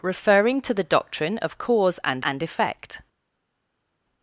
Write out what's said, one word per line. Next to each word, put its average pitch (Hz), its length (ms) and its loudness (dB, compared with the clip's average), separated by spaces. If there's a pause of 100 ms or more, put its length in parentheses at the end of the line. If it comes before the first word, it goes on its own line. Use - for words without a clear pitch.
Referring 208 600 2
to 247 120 -4
the 196 100 0
doctrine 165 560 -2
of - 200 -6
cause 196 440 2
and 131 220 -4
and 139 200 -2
effect. - 600 -4 (1200)